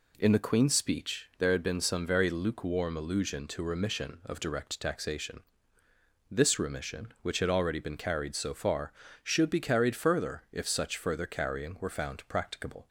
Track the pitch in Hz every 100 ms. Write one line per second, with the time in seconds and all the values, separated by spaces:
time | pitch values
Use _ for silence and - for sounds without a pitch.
0 | _ - 107 104 - 110 143 - - 80
1 | - - - _ 90 92 87 90 - 90
2 | 85 92 92 85 98 113 90 90 85 80
3 | 80 98 90 71 71 - 85 85 107 -
4 | - - - - 80 71 - - 78 76
5 | - 76 - 76 _ _ _ _ _ _
6 | _ _ _ 95 151 - 76 67 - 90
7 | 110 - 87 - 90 92 85 78 78 76
8 | - 80 71 - 71 - 104 76 73 -
9 | - - - - 160 170 139 117 120 113
10 | 165 175 78 76 _ - - - 80 -
11 | 90 78 85 - 69 67 76 98 95 -
12 | 71 67 - 92 - - 76 - -